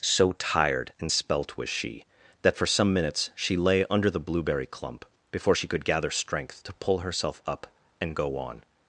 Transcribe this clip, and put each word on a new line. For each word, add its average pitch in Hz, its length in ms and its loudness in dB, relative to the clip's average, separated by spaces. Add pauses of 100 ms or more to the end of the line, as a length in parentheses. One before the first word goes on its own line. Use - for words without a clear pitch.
So 92 320 4
tired 71 640 2
and 80 120 -4
spelt - 480 -2
was 62 120 -6
she, - 360 -6 (380)
that 92 140 4
for 90 100 0
some 101 260 4
minutes 82 420 0
she - 220 -2
lay 95 340 4
under 104 180 2
the 90 100 0
blueberry 78 480 -2
clump - 380 -12 (260)
before 92 240 2
she - 140 0
could 76 180 -2
gather 78 260 2
strength - 540 -6
to 95 80 -10
pull 95 260 0
herself 90 480 -4
up 71 200 -6 (340)
and 80 140 -2
go 71 220 -2
on. 62 240 -8 (280)